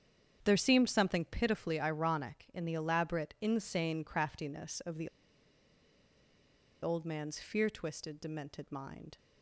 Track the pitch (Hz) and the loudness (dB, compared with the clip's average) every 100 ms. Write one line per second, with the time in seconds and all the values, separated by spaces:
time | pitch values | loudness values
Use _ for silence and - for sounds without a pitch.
0 | _ _ _ _ - 202 - 254 247 - | _ _ _ _ 4 6 8 8 8 4
1 | 190 175 165 - 233 220 - 156 151 151 | 4 2 0 0 0 0 -2 0 0 2
2 | 160 160 131 - - - 165 160 156 165 | 2 0 -2 -12 -12 -6 -2 -2 2 2
3 | 165 170 - - 214 220 - 180 165 160 | 2 0 -4 -2 0 0 0 -2 0 -2
4 | 151 170 151 - 147 151 165 - 175 160 | -2 -2 -2 -4 -8 -8 -10 -8 -8 -8
5 | 165 _ _ _ _ _ _ _ _ _ | -10 _ _ _ _ _ _ _ _ _
6 | _ _ _ _ _ _ _ _ 165 170 | _ _ _ _ _ _ _ _ -4 -2
7 | 160 156 151 - - 214 214 - 156 - | -4 -6 -6 -10 -4 0 0 -2 -8 -6
8 | 156 151 160 156 147 - 143 139 135 - | -12 -10 -8 -8 -8 -12 -10 -10 -10 -12
9 | 156 - _ _ | -16 -18 _ _